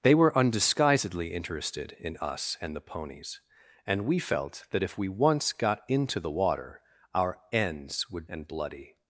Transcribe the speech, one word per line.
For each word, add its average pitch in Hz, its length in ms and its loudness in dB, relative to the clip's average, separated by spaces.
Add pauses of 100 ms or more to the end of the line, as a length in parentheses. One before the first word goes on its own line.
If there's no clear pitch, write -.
They 135 120 8
were 160 220 6
undisguisedly 110 920 2
interested 82 680 -6
in 80 180 -6
us 71 440 -6
and 78 140 -6
the 73 60 -6
ponies, 71 600 -10 (440)
and 98 200 -2
we 180 140 2
felt - 520 -4
that 95 120 0
if - 140 -4
we 98 120 -2
once 143 420 2
got 107 380 -2
into 135 320 0
the 80 100 -4
water 73 500 -2 (340)
our 92 240 0 (120)
ends 85 600 -2
would 85 180 -8
and 78 180 -10
bloody. 71 500 -8 (120)